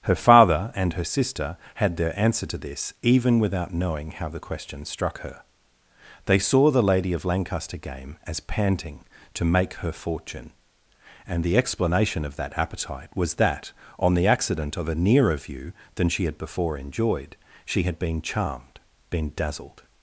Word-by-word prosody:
Her - - +3
father 115 -5 +8
and 95 -3 -1
her 90 - -4
sister 130 - -2 0.2
had 95 -5 0
their 80 +2 -2
answer 110 +2 +2
to - - -5
this - - -6
even 120 -1 +5
without 95 -3 -1
knowing 80 -3 -4
how - - -7
the - - -9
question 75 +1 -9
struck - - -4
her: - - -12 0.8
they 95 0 +5
saw 135 +9 +6
the 125 -6 +3
lady 95 -2 +2
of 85 - -4
Lancaster 90 0 -3
Game 65 +4 -12
as 85 -3 -4
panting 85 -9 -3 0.3
to - - -3
make 90 +2 +2
her 85 - -2
fortune, 80 0 -8 0.7
and 85 -1 -2
the 85 +5 +1
explanation 95 - +1
of 70 -1 -9
that - - -7
appetite - - -4
was - - 0
that, - - +1 0.3
on 90 0 +3
the 85 - +3
accident 75 -1 +1
of 85 -3 -4
a 80 - -2
nearer 105 - +4
view 70 -2 -10 0.2
than 85 - +2
she 85 - 0
had - - -6
before 80 -5 -4
enjoyed, 110 +12 -3 0.3
she 95 - 0
had 85 -2 -3
been 80 -3 -3
charmed, 65 0 -5 0.3
been 80 -4 -3
dazzled. 75 -1 -6
90 Hz, 170 wpm, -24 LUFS, 80-100 Hz, 0.8 s, father